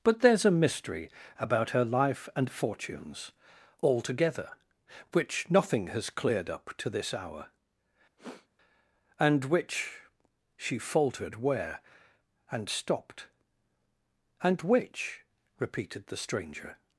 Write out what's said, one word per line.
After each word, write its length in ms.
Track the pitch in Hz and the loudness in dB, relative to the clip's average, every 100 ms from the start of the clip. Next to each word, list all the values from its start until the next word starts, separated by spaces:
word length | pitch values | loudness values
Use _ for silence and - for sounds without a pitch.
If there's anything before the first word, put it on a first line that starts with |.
But 180 | - 226 | 4 6
there's 240 | 247 220 | 6 8
a 60 | 214 | 6
mystery 600 | 170 156 - - 82 80 - - - | 6 4 2 -6 -8 -8 -16 -20 -8
about 320 | 113 113 113 | 0 2 4
her 140 | 127 | 2
life 460 | 120 123 139 127 - - | 2 4 2 0 -6 -2
and 140 | 127 | -2
fortunes, 800 | - 120 101 - 80 76 - - _ _ - - _ | 0 -4 -4 -10 -10 -12 -14 -16 _ _ -20 -20 _
altogether, 680 | 151 120 - 127 165 - 78 - _ _ _ - - | 2 2 -2 0 0 -2 -12 -16 _ _ _ -20 -2
which 360 | 175 147 - - | -2 0 -6 2
nothing 380 | 185 185 120 87 | 2 4 -2 -2
has 220 | 113 - | -6 -6
cleared 400 | - - 107 85 | -2 0 0 -2
up 220 | 78 - - | -10 -10 -8
to 120 | 127 | -6
this 240 | 104 - | -4 -6
hour, 360 | 113 90 76 - _ _ _ _ _ _ _ - - _ _ _ _ _ _ _ - | -8 -8 -12 -16 _ _ _ _ _ _ _ -18 -18 _ _ _ _ _ _ _ 2
and 260 | 151 147 | 4 4
which,' 560 | 135 170 - - - - - _ _ _ _ _ | 2 0 0 -6 -6 -12 -20 _ _ _ _ _
She 220 | - 117 | -6 -6
faltered 580 | - 160 139 - 87 110 | 0 2 2 0 -10 -4
where, 440 | 135 127 80 78 _ - _ _ _ _ _ | -2 0 -4 -8 _ -20 _ _ _ _ _
and 180 | 120 104 | -8 -6
stopped. 600 | - - 156 - - - _ _ _ _ _ _ _ _ _ _ _ | -6 -2 -4 -4 -20 -20 _ _ _ _ _ _ _ _ _ _ _
'And 180 | 180 185 | 2 2
which', 600 | 165 247 - - - - _ _ _ _ | 2 2 2 -10 -10 -12 _ _ _ _
repeated 500 | 127 - 104 123 - | -6 -4 -8 -12 -10
the 100 | - | -10
stranger. 580 | - 110 80 76 - - _ | -4 -4 -4 -12 -14 -18 _